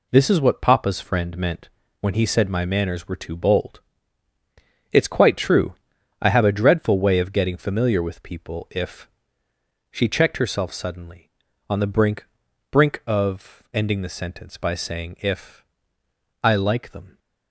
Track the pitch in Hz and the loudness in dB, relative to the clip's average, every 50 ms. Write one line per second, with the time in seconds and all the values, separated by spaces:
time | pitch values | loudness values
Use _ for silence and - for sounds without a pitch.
0 | _ _ - 131 139 - 202 165 139 127 - _ - - 127 127 - 104 92 - | _ _ 4 4 4 4 0 4 4 2 2 _ 4 4 4 4 4 -2 -4 -4
1 | - - 95 90 87 87 87 90 90 87 82 - - _ _ _ _ _ _ _ | -6 -2 -2 -2 -2 -4 -4 -4 -4 -4 -4 -6 -12 _ _ _ _ _ _ _
2 | - 101 92 110 113 - - 117 107 95 95 87 87 90 95 101 101 95 87 87 | -4 -2 0 0 -2 0 2 0 0 2 0 -2 -2 0 0 0 0 -2 -4 -6
3 | - - 95 - - - 82 85 - 98 104 92 - - - - _ _ _ _ | -6 -8 -10 -10 -8 -10 -8 0 2 4 4 4 2 -4 -18 -20 _ _ _ _
4 | _ _ _ _ _ _ _ _ _ _ _ - _ _ _ _ _ _ - 147 | _ _ _ _ _ _ _ _ _ _ _ -20 _ _ _ _ _ _ 0 2
5 | - - - - 202 160 110 - - - 160 120 - - - _ _ _ _ _ | 2 2 0 2 2 2 2 0 -2 0 2 2 2 -2 -8 _ _ _ _ _
6 | _ _ _ _ - 101 95 123 110 104 98 101 107 135 175 165 _ - 104 95 | _ _ _ _ 0 2 4 4 4 4 2 4 4 4 4 4 _ 0 0 2
7 | 95 101 95 90 90 98 98 101 92 92 87 85 - 101 95 110 123 127 110 90 | 2 2 2 2 0 0 -2 -2 -2 -2 -4 -6 -6 -4 -2 0 0 0 0 0
8 | 85 82 - - - - 90 85 _ - 85 85 - _ - 92 87 - - - | -2 -4 -8 -10 -12 -12 -12 -12 _ -10 -10 -10 -10 _ -6 -6 -6 -6 -8 -20
9 | - _ _ _ _ _ _ _ _ _ _ _ _ _ _ _ _ _ - - | -20 _ _ _ _ _ _ _ _ _ _ _ _ _ _ _ _ _ -2 -2
10 | 123 113 - - 165 160 - - 131 107 - - 92 90 - - - 92 87 90 | 0 0 2 2 0 0 2 -4 -4 -4 -2 -6 -6 -6 -8 -10 -10 -10 -10 -10
11 | 87 85 85 85 _ _ _ _ _ _ _ _ _ _ 104 101 104 101 98 110 | -16 -16 -18 -20 _ _ _ _ _ _ _ _ _ _ -2 0 0 0 2 2
12 | 107 104 104 - - _ _ _ _ _ _ _ _ _ - 139 151 147 - - | 2 2 0 -4 -10 _ _ _ _ _ _ _ _ _ 2 2 2 2 0 -8
13 | _ - 107 101 101 98 95 98 - - - _ _ _ - 110 107 104 104 98 | _ -2 0 0 0 0 -2 -6 -14 -20 -20 _ _ _ -4 -2 0 2 0 0
14 | 92 90 - - 90 90 - - 95 87 - - - 87 87 85 - - 85 85 | 0 -6 -8 -8 -8 -8 -8 -10 -16 -18 -12 -4 -4 -4 -2 -4 -6 -8 -6 -8
15 | 82 85 85 _ - 101 95 - - - - _ _ _ _ _ _ _ _ _ | -8 -10 -10 _ -2 -2 -2 -2 -8 -20 -20 _ _ _ _ _ _ _ _ _
16 | _ _ _ _ _ _ _ _ - 117 110 101 98 101 110 123 - - - - | _ _ _ _ _ _ _ _ 0 2 2 2 0 0 -2 -2 -6 -10 -18 -18
17 | 98 92 _ _ _ _ _ _ _ _ | -18 -18 _ _ _ _ _ _ _ _